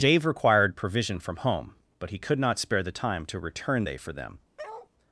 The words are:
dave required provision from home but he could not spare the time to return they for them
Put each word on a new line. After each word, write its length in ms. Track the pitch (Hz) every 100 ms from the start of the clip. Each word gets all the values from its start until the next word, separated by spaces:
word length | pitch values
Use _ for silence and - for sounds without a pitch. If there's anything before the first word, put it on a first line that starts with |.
dave 240 | 135 165
required 500 | 156 - 120 104 101
provision 440 | - 101 110 110 92
from 160 | -
home 400 | 85 131 87 57 _ _ _
but 100 | 90
he 80 | 101
could 220 | - 143
not 180 | 131 -
spare 240 | - 101
the 100 | 90
time 320 | - 120 90 78
to 100 | 92
return 480 | 82 - - 131
they 140 | 92 65
for 160 | -
them 260 | 71 57 50 _ - 427 453 - _ _